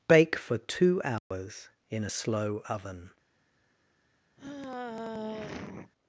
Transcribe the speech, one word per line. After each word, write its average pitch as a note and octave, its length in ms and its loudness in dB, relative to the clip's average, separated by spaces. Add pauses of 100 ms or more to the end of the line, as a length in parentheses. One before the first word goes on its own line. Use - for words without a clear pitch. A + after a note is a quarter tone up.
Bake D#3+ 280 10
for - 220 -2
two F3+ 480 2
hours G#2 640 -6 (200)
in A2 140 -4
a G2 80 -4
slow G#2+ 600 -2
oven. F#2+ 420 -8 (3000)